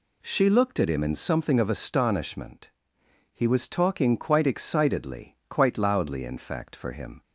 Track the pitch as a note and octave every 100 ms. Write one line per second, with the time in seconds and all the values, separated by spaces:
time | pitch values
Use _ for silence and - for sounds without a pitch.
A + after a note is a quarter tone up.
0 | _ _ - - G3 G#3+ B3+ - F#2 D2+
1 | D2+ D2+ - D#3+ D#3+ B2+ G#2+ G#2 - D3
2 | A#2+ F#2+ D2 - A#1 - - _ _ _
3 | _ _ _ _ A#2 B2 - - F3+ -
4 | B2 A#2 - D#3 D3 A2+ - D#3+ D3+ F2
5 | C2 B1 G#1+ _ _ - C3+ - G2+ G2+
6 | D#2 C2+ B1 B1 - B1+ A#1+ - C2 C2
7 | A#1+ A#1 _